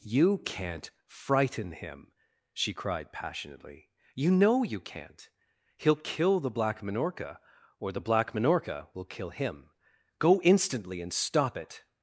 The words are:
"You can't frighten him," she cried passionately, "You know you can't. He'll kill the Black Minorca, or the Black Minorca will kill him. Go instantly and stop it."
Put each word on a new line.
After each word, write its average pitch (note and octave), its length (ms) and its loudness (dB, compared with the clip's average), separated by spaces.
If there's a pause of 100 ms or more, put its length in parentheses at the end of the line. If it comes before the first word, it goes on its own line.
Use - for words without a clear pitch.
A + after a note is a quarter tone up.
"You D3 360 4
can't F2 500 -8 (160)
frighten C3+ 680 -2
him," C#2+ 380 -14 (440)
she - 180 -4
cried E2+ 380 -6
passionately, D2 800 -12 (240)
"You D3 160 2
know G#3 320 6
you A2 160 -4
can't. - 500 -14 (480)
He'll D3+ 240 2
kill F#3 380 0
the C#3 100 -2
Black A2 320 -2
Minorca, G2+ 580 -4 (400)
or G2 120 -4
the F#2 100 -4
Black A2 320 2
Minorca A2 600 0
will F#2 100 -6
kill - 240 -8
him. D#2 400 -8 (480)
Go F3+ 240 6
instantly A2 600 2
and F2 120 -6
stop - 440 0
it." - 260 -12 (200)